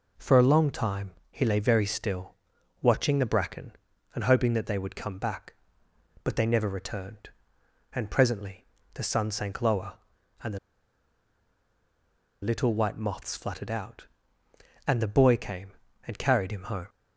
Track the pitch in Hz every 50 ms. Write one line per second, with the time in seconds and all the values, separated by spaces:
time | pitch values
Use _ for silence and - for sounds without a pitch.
0 | _ _ _ - - - 139 127 123 131 147 160 160 143 - - 120 104 98 98
1 | 101 95 - - _ _ _ - 131 113 104 107 104 123 117 110 104 101 - -
2 | - 107 95 90 90 - _ _ _ _ _ _ _ _ _ _ - 123 110 -
3 | - - 143 139 131 113 113 104 95 - - - 90 107 - - _ _ _ _
4 | _ _ _ - 98 107 131 - 127 120 117 113 104 - 104 98 95 92 - -
5 | - 107 95 98 117 113 98 - _ - _ _ _ _ _ _ _ _ _ _
6 | _ _ _ - _ 131 - - 113 113 117 113 104 101 95 95 - - - 101
7 | 92 98 107 - - - _ _ _ _ _ _ _ _ _ _ _ _ - 131
8 | 110 98 - - 131 117 120 101 101 95 95 - _ _ _ _ _ _ - -
9 | 117 - - 110 107 107 101 - 104 98 98 - 120 113 107 95 92 101 - _
10 | _ _ _ _ _ _ _ _ - 117 101 98 _ _ _ _ _ _ _ _
11 | _ _ _ _ _ _ _ _ _ _ _ _ _ _ _ _ _ _ _ _
12 | _ _ _ _ _ _ _ _ 101 107 117 - - 123 110 107 110 104 - -
13 | 110 104 95 - - - - - - 101 92 - 104 101 110 110 95 - - -
14 | - _ _ _ _ _ _ _ _ _ _ _ - _ _ - _ - 131 117
15 | 110 101 104 139 131 127 120 - - - 98 90 98 98 - - _ _ _ _
16 | - - 110 - - 139 131 110 92 92 104 95 90 - 110 92 85 - _ _
17 | _ _ _